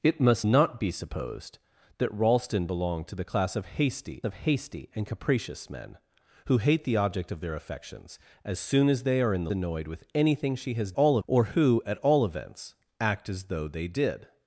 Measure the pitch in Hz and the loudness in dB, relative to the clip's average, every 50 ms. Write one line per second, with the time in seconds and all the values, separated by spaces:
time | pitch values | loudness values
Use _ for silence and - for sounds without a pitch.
0 | - 151 165 - 127 120 117 - - 104 117 135 - - 117 110 110 92 87 - | 4 2 2 6 4 4 4 4 4 4 6 6 4 4 0 -4 -4 -4 -4 -4
1 | - 78 - 78 65 60 53 55 - - - _ _ _ _ _ _ _ _ _ | -10 -8 -6 -6 -6 -6 -8 -10 -12 -16 -20 _ _ _ _ _ _ _ _ _
2 | 127 - 104 104 110 110 123 120 - - - 98 90 85 92 87 90 87 85 82 | -4 -2 0 2 4 4 4 4 2 0 -2 -2 0 0 -2 -2 0 -2 -2 -4
3 | 80 - - 92 87 - - 107 95 92 - 110 92 - - - 151 135 - - | -6 -8 -8 -8 -6 -2 0 0 0 0 -2 -4 -6 -4 -2 0 0 0 0 -4
4 | - - 67 - - 107 - - - 156 151 127 - - - 78 - _ _ 110 | -12 -12 -10 -6 -6 -6 -6 -2 -2 0 0 0 -2 -8 -12 -12 -12 _ _ -8
5 | 104 - 104 - - - 135 117 - - 69 - - - 71 62 53 52 53 - | -6 -6 -6 -4 0 0 0 0 -2 -6 -12 -14 -12 -12 -12 -12 -12 -14 -18 -20
6 | _ _ _ _ _ _ _ _ _ - 131 113 101 143 156 156 - - 113 107 | _ _ _ _ _ _ _ _ _ 2 2 2 4 2 2 2 0 0 0 2
7 | 101 101 90 98 87 - 90 78 87 82 80 76 - - 80 - - - - - | 2 0 0 -4 -4 -4 -6 -6 -4 -6 -6 -6 -8 -10 -10 -10 -10 -14 -16 -16
8 | 85 82 - _ _ - - _ _ 107 95 - - - 135 139 139 143 139 120 | -16 -18 -20 _ _ -20 -20 _ _ -6 -6 -6 -4 0 2 4 4 4 2 2
9 | 120 131 127 131 127 113 98 90 85 80 98 92 90 85 82 80 78 78 80 - | 0 0 0 2 2 2 0 0 0 -2 -2 -2 -2 -2 -4 -4 -6 -8 -10 -12
10 | - _ _ 147 151 156 147 139 - 135 131 123 - 131 117 117 107 98 90 - | -12 _ _ 2 2 2 2 2 -2 -4 -4 -4 -4 -6 -4 -2 -4 -4 0 2
11 | 147 151 139 110 - - 127 123 117 - - 170 156 131 117 113 - - 104 - | 4 4 4 2 2 4 4 4 4 4 2 4 4 6 4 4 2 -2 -6 0
12 | - 139 151 147 120 92 76 76 52 50 - - - - _ _ _ _ _ _ | 2 4 4 4 4 0 -2 -6 -10 -10 -14 -16 -18 -18 _ _ _ _ _ _
13 | 113 107 101 - _ - 98 92 95 - 92 80 76 78 73 80 85 87 87 139 | 0 0 0 -2 _ -8 -6 -6 -4 -4 -4 -4 -4 -6 -6 -6 -6 -4 -2 0
14 | 147 107 67 - - _ _ _ _ | 0 0 -2 -4 -12 _ _ _ _